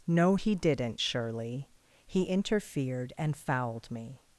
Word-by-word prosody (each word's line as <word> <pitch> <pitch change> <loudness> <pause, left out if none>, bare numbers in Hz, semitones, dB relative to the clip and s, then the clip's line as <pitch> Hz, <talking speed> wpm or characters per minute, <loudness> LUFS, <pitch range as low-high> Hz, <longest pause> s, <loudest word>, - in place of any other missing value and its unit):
"No, 170 +3 +6
he 210 +2 +2
didn't, 135 - +1
Shirley. 115 +2 -2 0.4
He 185 -2 +1
interfered 175 - -1
and 155 -2 -1
fouled 120 -5 -3
me. 120 +2 -10
135 Hz, 125 wpm, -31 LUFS, 120-180 Hz, 0.4 s, No